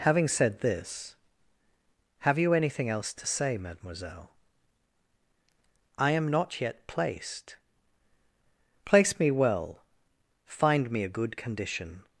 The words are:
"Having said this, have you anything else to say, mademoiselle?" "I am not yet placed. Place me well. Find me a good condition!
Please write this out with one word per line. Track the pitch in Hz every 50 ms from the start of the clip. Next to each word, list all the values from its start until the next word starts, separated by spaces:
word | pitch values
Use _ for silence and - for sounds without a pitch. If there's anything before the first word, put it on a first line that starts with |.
"Having | - 156 156 175 165 143
said | - - 143 113 104 -
this, | - 123 95 82 87 - - - - - - _ _ _ _ _ _ _ _ _ _ _ _ _ _ _ _ _ _ _ _ _
have | - 147 139 156
you | 170 175 170
anything | 165 160 143 - - 131 113
else | 110 107 101 - -
to | - -
say, | - - - 143 139 123 101
mademoiselle?" | 92 87 85 - - 90 85 87 90 87 90 87 82 - _ _ _ _ _ _ _ _ _ _ _ _ _ _ _ _ _ _ _ _ _ _ _ _ _ _ _ _ _ _ _ _ _
"I | - 135 143
am | 156 160 156
not | 151 147 156 180 - - -
yet | 131 117 - - _
placed. | - - 170 170 156 90 - - - - - _ - - _ _ _ _ _ _ _ _ _ _ _ _ _ _ _ _ _ _ _ _ _ _ _ _ _ _
Place | - - 202 196 - - -
me | 170 147
well. | 135 135 135 120 104 87 82 82 85 - _ _ _ _ _ _ _ _ _ _ _ _ _
Find | - - - - 151 151 147 131 117
me | 117 110 101
a |
good | 92 95 110 117 117 -
condition! | - - 120 110 101 98 - - - 92 82 87 92 - _ _ _